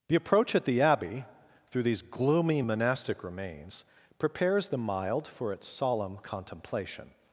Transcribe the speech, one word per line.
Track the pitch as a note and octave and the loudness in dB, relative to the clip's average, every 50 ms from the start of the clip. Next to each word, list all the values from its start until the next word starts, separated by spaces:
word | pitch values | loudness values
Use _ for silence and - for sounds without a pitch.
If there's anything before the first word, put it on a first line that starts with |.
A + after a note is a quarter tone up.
| _ | _
The | - D#3+ | 2 0
approach | E3 - - G3+ G#3 B3 - - | 0 4 4 4 4 4 4 2
at | F3+ - | 0 2
the | - B2 A#2+ | 2 4 6
abbey | C#3 D#3 D3 - - E2 - - A#2 - - - - _ - _ _ _ | 6 6 6 4 2 -6 -6 -8 -10 -12 -18 -20 -20 _ -20 _ _ _
through | - B2+ A#2 | -4 0 2
these | A#2+ A2+ - | 2 0 0
gloomy | - - - - B2+ C#3 D#3 E3+ E3 E3 D#3 D3 | -4 -14 -4 0 2 4 4 4 4 2 2 2
monastic | B2+ A2+ G#2+ A2 A#2 B2 C3 C3 - - G2+ - - | 2 0 0 2 2 2 2 0 -2 -6 -6 -4 -6
remains | F2 F2+ F#2 G2 F#2 D#2+ D2 D2+ F#2 - - - _ _ - - _ _ | -10 -8 -8 -8 -10 -10 -12 -14 -14 -16 -16 -18 _ _ -20 -20 _ _
prepares | _ - D3+ - - F#3 F3+ G3 G3+ F#3 - | _ -4 -2 0 0 0 2 2 0 0 -2
the | D3 | -4
mild | B2 A2+ G#2+ G2 F#2+ F#2+ F#2+ A2+ D3 D3+ | -2 -2 -2 -2 -2 0 0 -2 -2 -4
for | - - - C3 G#2 G2 | -6 -10 -6 -4 -4 -4
its | - - | -6 -10
solemn | - - - C#3 B2+ A#2+ A2 G2+ F#2 G2 | -14 -6 -4 0 0 0 0 -2 -4 -6
contemplation. | G2+ - - A2 G2 F#2 - E2+ E2 - - - A2 F#2 - - - A#1+ B1+ - _ _ _ | -12 -10 -8 -8 -8 -8 -10 -14 -14 -10 -6 -4 -4 -4 -6 -10 -14 -16 -20 -20 _ _ _